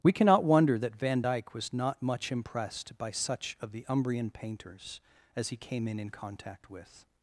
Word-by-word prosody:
We 170 Hz, -, +9 dB
cannot 195 Hz, -1 st, +7 dB
wonder 155 Hz, -6 st, +7 dB
that 120 Hz, -2 st, -4 dB
Van 130 Hz, +2 st, +1 dB
Dyck 125 Hz, -2 st, -2 dB
was 115 Hz, +1 st, -6 dB
not 125 Hz, +2 st, -2 dB
much 125 Hz, 0 st, -2 dB
impressed 120 Hz, -3 st, -6 dB
by -, -, -6 dB
such -, -, -3 dB
of 115 Hz, -3 st, -10 dB
the 115 Hz, +2 st, -11 dB
Umbrian 125 Hz, -4 st, 0 dB
painters 105 Hz, -5 st, -12 dB, 0.3 s
as 120 Hz, -2 st, -2 dB
he 125 Hz, -, -8 dB
came 115 Hz, -1 st, -5 dB
in 105 Hz, -1 st, -5 dB
in 105 Hz, -1 st, -8 dB
contact 105 Hz, -1 st, -13 dB
with. -, -, -18 dB
120 Hz, 190 wpm, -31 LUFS, 110-130 Hz, 0.3 s, We